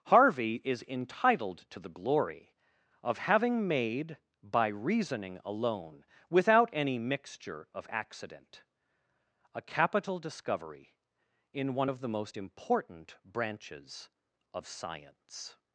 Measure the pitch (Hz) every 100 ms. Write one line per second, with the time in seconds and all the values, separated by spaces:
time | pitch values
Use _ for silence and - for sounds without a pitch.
0 | - 214 269 135 113 117 135 120 - 127
1 | 123 - 254 214 104 90 _ 104 90 85
2 | 104 147 92 78 - _ _ _ _ _
3 | 120 117 - 208 240 240 196 143 117 123
4 | 160 156 _ _ 107 117 110 104 123 226
5 | 196 117 95 92 101 107 120 104 82 71
6 | _ - _ 175 180 220 240 151 143 123
7 | 117 139 - - - 78 78 90 - 110
8 | 104 - 87 73 65 - _ _ _ _
9 | _ _ _ _ _ 120 - - 165 208
10 | 196 185 156 - - 95 80 73 69 _
11 | _ _ _ _ _ 139 135 127 135 131
12 | 127 107 104 110 95 - - 240 - 85
13 | 80 - 98 120 110 104 - 73 69 -
14 | - _ _ _ _ 92 - - 85 80
15 | 71 67 _ - - - _